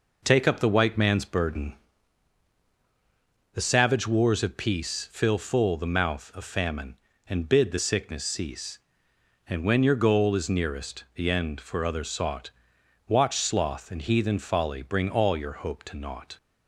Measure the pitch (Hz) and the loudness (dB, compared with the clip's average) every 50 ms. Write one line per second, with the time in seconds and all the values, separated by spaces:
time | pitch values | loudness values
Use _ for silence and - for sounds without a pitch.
0 | _ _ _ _ _ - 131 135 131 160 123 - - 113 101 113 113 113 - 107 | _ _ _ _ _ 4 4 6 6 2 2 2 2 4 4 4 4 4 2 2
1 | 107 101 101 98 - - - 90 85 80 76 76 71 73 - _ _ _ _ _ | 2 4 2 0 -2 -2 -2 0 0 0 -2 -4 -8 -8 -10 _ _ _ _ _
2 | _ _ _ _ _ _ _ _ _ _ _ _ _ _ _ _ _ _ _ _ | _ _ _ _ _ _ _ _ _ _ _ _ _ _ _ _ _ _ _ _
3 | _ _ _ _ _ _ _ _ _ _ _ - - - - 123 123 120 135 117 | _ _ _ _ _ _ _ _ _ _ _ -6 -2 2 4 4 4 4 2 0
4 | - 110 113 110 117 117 110 98 - 95 - - - 117 98 85 80 - - - | 0 0 2 2 4 2 2 2 0 -4 -4 -4 -2 -2 -2 -2 -4 -6 -8 -8
5 | - - - - - 113 107 98 - - - 127 113 98 87 78 85 85 87 92 | -10 -12 -4 0 2 2 2 0 -2 0 2 2 4 2 2 0 -2 0 2 2
6 | 90 82 73 71 - - - 95 - - - 101 90 85 76 73 69 64 62 _ | 2 0 -2 -6 -10 -16 -16 -16 -16 -6 -4 -2 -2 -2 -2 -6 -10 -12 -16 _
7 | _ _ _ _ _ - 101 87 82 78 113 143 131 92 90 85 - - 107 98 | _ _ _ _ _ -6 -4 -4 0 4 4 4 4 2 -2 -4 -2 0 -2 -2
8 | - - - 76 - - - - 92 71 62 - - - - - _ _ _ _ | -2 -6 -10 -8 -6 -6 -6 -6 -6 -8 -8 -10 -12 -14 -14 -16 _ _ _ _
9 | _ _ _ _ _ _ _ _ _ - 95 82 80 101 117 127 131 135 143 120 | _ _ _ _ _ _ _ _ _ -6 -6 -2 0 2 2 4 4 2 2 4
10 | 113 110 107 104 104 104 101 95 82 - 95 90 82 78 71 69 71 - - - | 4 4 4 4 4 2 0 0 0 0 0 0 0 -2 -4 -6 -10 -12 -14 -16
11 | - _ _ - 85 87 90 90 85 80 73 71 - - - 85 80 85 80 80 | -20 _ _ -4 -2 0 0 0 -2 -4 -6 -10 -12 -8 -6 -4 -2 -2 -4 -4
12 | 71 - - - 90 78 71 - - - _ _ _ _ _ _ _ _ _ _ | -6 -8 -6 -4 -4 -4 -4 -6 -12 -18 _ _ _ _ _ _ _ _ _ _
13 | _ - 107 123 139 127 - - - - - 101 82 73 71 - - - 90 82 | _ 2 2 4 4 2 0 -4 -4 0 0 0 0 0 -4 -8 -10 -10 -10 -8
14 | 76 - 117 113 107 107 104 92 - - - 87 80 76 69 67 67 - - 95 | -2 0 0 2 2 0 -2 -2 -2 0 0 0 0 0 -4 -8 -8 -2 -2 0
15 | 92 95 - 117 110 101 87 78 73 71 69 - - 82 71 _ - - - 73 | 0 2 2 2 2 2 2 0 -4 -8 -10 -6 -6 -8 -8 _ -12 -14 -12 -10
16 | 71 71 65 62 - _ - _ _ _ _ _ _ | -10 -10 -10 -12 -14 _ -20 _ _ _ _ _ _